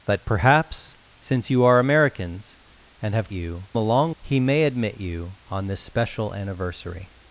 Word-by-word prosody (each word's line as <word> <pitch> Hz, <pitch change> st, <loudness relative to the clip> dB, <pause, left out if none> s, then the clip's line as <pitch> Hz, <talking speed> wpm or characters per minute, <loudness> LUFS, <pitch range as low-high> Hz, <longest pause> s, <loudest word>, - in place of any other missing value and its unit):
But 100 Hz, -1 st, -1 dB
perhaps, 135 Hz, +8 st, +3 dB, 0.2 s
since 125 Hz, -3 st, -2 dB
you 125 Hz, -2 st, +4 dB
are 125 Hz, 0 st, +8 dB
Americans 125 Hz, -, +1 dB, 0.4 s
and 110 Hz, 0 st, -3 dB
have 110 Hz, -4 st, -1 dB
you 85 Hz, -1 st, -8 dB
a 115 Hz, -, +1 dB
long 135 Hz, +9 st, +2 dB
he 135 Hz, -2 st, 0 dB
may 140 Hz, +4 st, +3 dB
admit 120 Hz, -8 st, -2 dB
you 85 Hz, -1 st, -8 dB, 0.2 s
on 95 Hz, 0 st, -5 dB
this 100 Hz, -1 st, -5 dB
special 110 Hz, -1 st, -3 dB
anniversary. 95 Hz, -2 st, -8 dB
110 Hz, 155 wpm, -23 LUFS, 95-130 Hz, 0.4 s, are